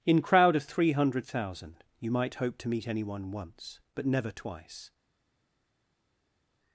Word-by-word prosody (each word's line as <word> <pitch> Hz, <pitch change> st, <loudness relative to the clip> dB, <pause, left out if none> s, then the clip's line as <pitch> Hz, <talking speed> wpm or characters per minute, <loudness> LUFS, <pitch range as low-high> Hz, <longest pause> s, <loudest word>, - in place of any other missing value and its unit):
In 165 Hz, -2 st, +5 dB
crowd 180 Hz, -3 st, +7 dB
of 150 Hz, -, +1 dB
three 165 Hz, +2 st, +1 dB
hundred 135 Hz, -4 st, 0 dB
thousand 90 Hz, -8 st, -8 dB, 0.2 s
you 115 Hz, -, -6 dB
might 125 Hz, +2 st, -2 dB
hope 125 Hz, -1 st, -2 dB
to 120 Hz, -, -7 dB
meet 115 Hz, 0 st, -3 dB
anyone 100 Hz, -3 st, -5 dB
once, 100 Hz, -4 st, -11 dB
but 135 Hz, -, -5 dB
never 130 Hz, -4 st, 0 dB
twice. -, -, -13 dB
125 Hz, 140 wpm, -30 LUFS, 105-145 Hz, 0.2 s, crowd